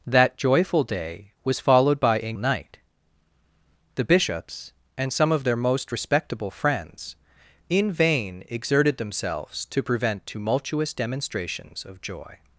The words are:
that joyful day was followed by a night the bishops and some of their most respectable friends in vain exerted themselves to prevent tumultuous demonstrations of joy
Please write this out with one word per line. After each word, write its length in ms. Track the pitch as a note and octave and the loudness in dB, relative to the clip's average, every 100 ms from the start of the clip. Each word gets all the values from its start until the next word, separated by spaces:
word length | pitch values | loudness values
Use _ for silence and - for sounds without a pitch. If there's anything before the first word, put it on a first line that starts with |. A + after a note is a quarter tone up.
that 320 | - B2+ B2+ - | 4 4 4 2
joyful 460 | C3 C#3 F#3 E3+ | 2 4 4 0
day 500 | B2+ F#2+ E2 F2 G2+ _ | 0 -2 -4 -10 -16 _
was 160 | C3 C3 | -2 0
followed 400 | - B2+ C#3 C#3+ | 6 6 6 4
by 200 | A#2+ A2 | 2 2
a 140 | A2+ | -2
night 440 | A2 B2 G#2+ - - _ _ _ _ _ _ _ _ _ _ _ | -4 -2 -4 -6 -20 _ _ _ _ _ _ _ _ _ _ _
the 100 | - | -6
bishops 680 | A#2+ F3 - E2 - - - _ _ - | 2 2 2 -4 -8 -18 -18 _ _ -6
and 160 | C3 | -4
some 180 | - D#3+ | 2 2
of 120 | D#3 | 2
their 140 | B2+ A#2 | 0 0
most 360 | B2 C3 - | 0 0 -2
respectable 600 | - - D3 - A2+ G2+ | -8 0 0 0 -6 -6
friends 640 | - D3 B2 E2 - - - _ _ - _ _ | -2 -2 -2 -6 -16 -18 -18 _ _ -20 _ _
in 220 | F#3 G#3 | 0 0
vain 520 | E3 D#3+ D3 G2 F#2 - | 2 2 2 -2 -10 -8
exerted 480 | A#2 - C#3 D3 - | -8 0 4 4 0
themselves 680 | G#2+ - F#2 D#2 - - - | -6 -4 -4 -4 -8 -12 -4
to 160 | - | -4
prevent 420 | C3 A#2+ A2+ G2+ | 0 0 0 -4
tumultuous 680 | - G#2+ G#2+ B2+ - D3+ D3+ | -8 -6 -2 -2 -2 -4 -4
demonstrations 920 | - A#2 C3+ - G2+ F2 - - - | -4 -6 -6 -6 -6 -6 -10 -12 -16
of 160 | - F#2 | -16 -14
joy 360 | - F2 - - _ | -12 -12 -12 -20 _